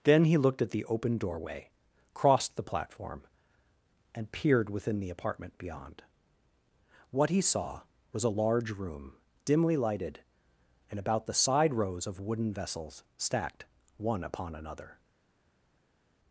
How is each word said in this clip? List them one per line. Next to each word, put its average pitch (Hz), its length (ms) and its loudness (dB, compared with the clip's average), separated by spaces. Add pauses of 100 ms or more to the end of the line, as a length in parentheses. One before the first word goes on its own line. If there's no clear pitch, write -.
Then 156 220 8
he 160 120 6
looked 131 260 4
at - 80 -2
the 107 140 -2
open 113 340 0
doorway, 82 500 -6 (440)
crossed - 420 4
the - 80 -4
platform 78 600 -8 (920)
and 110 160 -8
peered 123 380 2
within 104 300 -4
the 95 120 -6
apartment - 460 -8
beyond. 76 440 -12 (1080)
What 139 180 0
he 180 100 2
saw 76 440 -2 (280)
was 113 120 -4
a 120 60 2
large 110 420 2
room, 78 440 -10 (300)
dimly 160 320 4
lighted, 104 420 -2 (720)
and 107 100 -8
about 110 280 -2
the 107 60 -6
side 143 400 4
rows 92 340 -2
of 98 120 -10
wooden 110 340 -2
vessels 85 500 -10 (140)
stacked - 480 -4 (320)
one 104 260 -2
upon 80 320 -8
another. 78 420 -12 (1300)